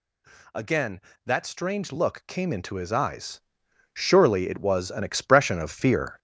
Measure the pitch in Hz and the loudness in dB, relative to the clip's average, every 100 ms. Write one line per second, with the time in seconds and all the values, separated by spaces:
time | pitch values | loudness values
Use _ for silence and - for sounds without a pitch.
0 | _ _ _ - - - 110 160 120 90 | _ _ _ -20 -12 -10 -2 -2 -2 -8
1 | _ _ - 135 - - 175 202 190 139 | _ _ -4 -4 -4 -8 -6 -4 -6 -2
2 | 139 - - - 185 104 - 98 90 117 | -2 -2 -10 -6 -4 -4 -6 -8 -2 -2
3 | 117 71 - - _ _ _ _ _ - | -2 -6 -14 -16 _ _ _ _ _ -8
4 | - 185 151 95 90 90 98 92 92 - | 4 6 6 4 -2 -2 0 0 -2 -6
5 | 95 - - 139 - 90 78 - 135 92 | -6 -6 6 6 6 -4 -4 0 2 2
6 | 65 - | -2 -10